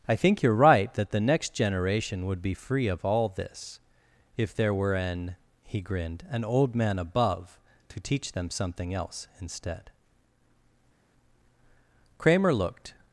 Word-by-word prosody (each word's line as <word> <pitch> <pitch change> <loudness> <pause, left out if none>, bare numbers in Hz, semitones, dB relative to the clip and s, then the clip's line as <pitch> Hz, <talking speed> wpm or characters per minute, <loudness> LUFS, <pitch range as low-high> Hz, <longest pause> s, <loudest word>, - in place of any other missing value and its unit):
I 115 - +3
think 185 - +4
you're 120 -6 +5
right 135 -5 +8
that 105 -3 -3
the 105 - 0
next 145 +10 +2
generation 100 -2 -1
would 95 -2 -4
be 95 +1 -3
free 130 +5 -2
of 90 -4 -4
all 110 +3 +2
this, 95 - -10 0.6
if 115 - -3
there 105 -2 +2
were 100 0 0
an" 90 -1 -4 0.3
He 110 - -5
grinned." 85 -3 -7
An 115 -1 -3
Old 125 +3 +2
Man 110 -4 +1
Above 90 +1 -1 0.3
to - - -12
teach 140 0 -3
them 90 -2 -6
something 90 0 -5
else 90 -3 -7
instead." - - -10 2.2
Kramer 180 +1 +5
looked 90 -8 -4
100 Hz, 145 wpm, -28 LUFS, 90-120 Hz, 2.2 s, right